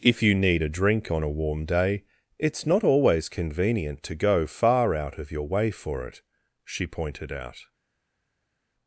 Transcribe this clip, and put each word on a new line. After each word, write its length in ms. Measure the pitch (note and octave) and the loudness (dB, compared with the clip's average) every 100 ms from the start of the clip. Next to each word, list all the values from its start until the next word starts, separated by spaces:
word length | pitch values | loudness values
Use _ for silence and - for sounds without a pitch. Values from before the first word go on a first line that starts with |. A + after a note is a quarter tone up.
"If 220 | - A2 | 2 4
you 100 | A2 | 4
need 280 | G2 F#2+ E2+ | 4 4 2
a 80 | D#2 | 0
drink 420 | E2+ G2 A2 - | 0 2 2 0
on 100 | E2 | -2
a 80 | D2+ | -2
warm 360 | D2+ D#2 D2+ D#2 | -2 -2 -2 0
day 380 | F2 F#2+ G2+ _ _ _ _ | 0 2 -2 _ _ _ _
it's 280 | D#3 - D3+ | -4 -2 0
not 200 | F#3+ | 2
always 440 | F#3+ C#3 B2+ E2 - | 4 4 4 2 0
convenient 760 | - E2 D2+ G2+ A2+ D2+ C#2+ | -4 -4 0 0 0 -2 -8
to 100 | - | -10
go 320 | E2 G2+ G2+ D#2+ | -2 2 2 0
far 480 | - A2+ B2+ A#2 | 2 2 4 2
out 240 | D#2 D2 - | 0 -4 -8
of 120 | D2 | -8
your 160 | D2+ D2 | -6 -2
way 240 | G2 F#2 | 0 -2
for 360 | - - C2+ B1+ | -4 -8 -6 -8
it," 140 | - _ _ _ _ | -14 _ _ _ _
she 220 | - - E2+ | -14 -6 -6
pointed 460 | - D#2 C#2+ D2 | -4 -6 -6 -10
out. 340 | C#2 B1 - - _ _ _ _ _ _ _ _ _ _ _ | -8 -10 -14 -20 _ _ _ _ _ _ _ _ _ _ _